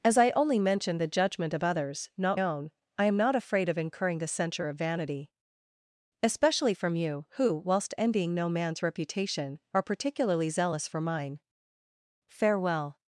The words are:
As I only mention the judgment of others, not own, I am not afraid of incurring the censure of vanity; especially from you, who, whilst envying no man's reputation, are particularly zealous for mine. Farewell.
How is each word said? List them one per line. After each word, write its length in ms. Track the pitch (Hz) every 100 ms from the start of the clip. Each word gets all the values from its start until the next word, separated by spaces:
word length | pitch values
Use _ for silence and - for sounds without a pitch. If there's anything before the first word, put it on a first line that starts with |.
As 140 | 226 233
I 140 | 240
only 260 | - 302 226
mention 400 | 190 196 - 165
the 100 | 160
judgment 460 | 185 190 - 160
of 100 | 156
others, 460 | 175 170 139 139 - -
not 220 | 185 196
own, 320 | 185 147 156 _ _ -
I 60 |
am 120 | 208 202
not 180 | 233
afraid 320 | 262 - 196 175
of 120 | 165
incurring 400 | 160 - 185 165
the 80 | 165
censure 420 | - 170 - 151
of 80 | 147
vanity; 540 | 165 170 151 143 147 _ _ _ _ _ _ _ _ _
especially 540 | 226 - 294 - 262 190
from 200 | 175
you, 300 | 165 165 143 147
who, 240 | - 254
whilst 400 | 156 180 190 - -
envying 380 | 233 208 175 175
no 120 | 170
man's 360 | 170 170 165
reputation, 760 | 170 160 156 - 196 - 139 139 _
are 80 | 190
particularly 680 | - 202 285 285 233 170 160
zealous 360 | 160 175 156 -
for 140 | 160
mine. 400 | 165 165 139 147 _ _ _ _ _ _ _ _ _
Farewell. 720 | - 214 202 185 160 147 - _